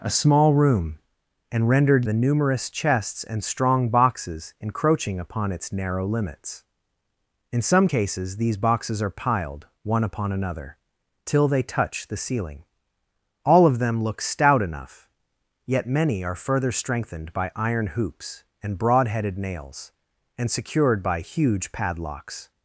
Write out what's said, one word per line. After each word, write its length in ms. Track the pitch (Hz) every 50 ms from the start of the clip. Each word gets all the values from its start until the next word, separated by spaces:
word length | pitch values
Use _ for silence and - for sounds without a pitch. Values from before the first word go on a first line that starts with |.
| -
A 60 | -
small 460 | - - - 151 143 147 151 156 143
room, 420 | 143 147 143 127 98 82 80 76 - _ _ _ _ _ _ _ _ _ _
and 180 | - 113 113 117
rendered 360 | 127 139 143 139 143 131 120
the 80 | 107 107
numerous 560 | 113 120 135 147 147 147 135 131 120 - -
chests 560 | - - - 156 135 113 101 - - - -
and 180 | - 110 107 95
strong 460 | - - - 131 131 131 131 127 117
boxes 640 | 110 120 123 127 - - - 95 82 82 - - _ _
encroaching 580 | - 107 - - - 156 160 156 - 110 95 92
upon 320 | 87 _ - 110 104 98
its 220 | 92 82 - - 98
narrow 340 | 95 95 92 92 92 95
limits. 560 | 98 110 117 104 82 71 _ _ - - - _ _ _ _ _ _ _ _ _ _ _ _ _ _ _ _ _ _
In 100 | - 120
some 280 | 113 - 180 185 196
cases 500 | 175 - 120 101 95 - 92 92 92 95
these 220 | 104 117 117 107 98
boxes 420 | 107 113 117 117 - - 113 104
are 160 | 107 98 -
piled, 500 | - - 127 117 101 85 71 71 73 - _ _ _
one 220 | _ 107 113 113 110
upon 280 | 95 - - 104 98
another, 440 | 98 98 95 92 80 78 69 69 - _ _ _ _ _ _ _ _ _ _
till 240 | - - 147 147 139
they 140 | 143 135
touch 460 | 127 - - - 107 - - - - _
the 80 | 110
ceiling. 480 | 101 - - 131 117 90 78 73 69 - _ _ _ _ _ _ _ _ _ _ _ _ _ _ _
All 220 | _ 143 160 180 175
of 140 | 156 127 117
them 240 | 123 117 113 113
look 180 | 110 110 107 -
stout 400 | - - - - 147 143 143 123
enough, 480 | 104 85 78 71 65 - - - _ _ _ _ _ _ _ _ _ _ _ _ _
yet 220 | - 131 127 -
many 360 | 120 131 151 165 156 113 95
are 120 | 90 90 90
further 360 | - - - 135 135 131 127
strengthened 600 | 110 - - - 127 120 110 _ - 80 80 82
by 180 | _ 95 92 90 _
iron 320 | - 110 113 117 117 110
hoops 580 | 92 - 117 113 82 - _ - - - - _ _ _ _
and 140 | - 101 101
broad 300 | 87 113 117 123 127 131
headed 320 | 113 104 113 104 104 90 98
nails, 540 | 98 95 92 80 71 67 - - - - _ _ _ _ _ _ _ _ _
and 140 | - 120 113
secured 520 | - - 110 - - 151 151 131 113 101
by 180 | 90 98 87 85
huge 520 | 85 - - 170 156 127 104 95 - -
padlocks. 800 | - - 107 92 85 85 82 76 73 69 - - - - - _ _ _